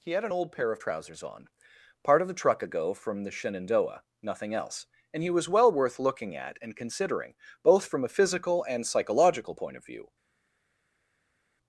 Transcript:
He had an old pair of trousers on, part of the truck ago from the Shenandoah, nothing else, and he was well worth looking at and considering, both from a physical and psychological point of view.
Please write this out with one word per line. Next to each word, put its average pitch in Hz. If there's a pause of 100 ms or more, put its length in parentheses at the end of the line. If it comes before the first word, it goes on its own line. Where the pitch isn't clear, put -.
He 170
had 196
an 202
old 180
pair 120
of -
trousers 80
on, 58 (540)
part 147
of 185
the 185
truck 117
ago 87
from 101
the 98
Shenandoah, 98 (180)
nothing 104
else, - (260)
and 160
he 180
was 170
well 220
worth 131
looking 131
at 65
and 113
considering, 117 (300)
both 190
from 135
a 113
physical 180
and 120
psychological 113
point 71
of 64
view. 58 (1600)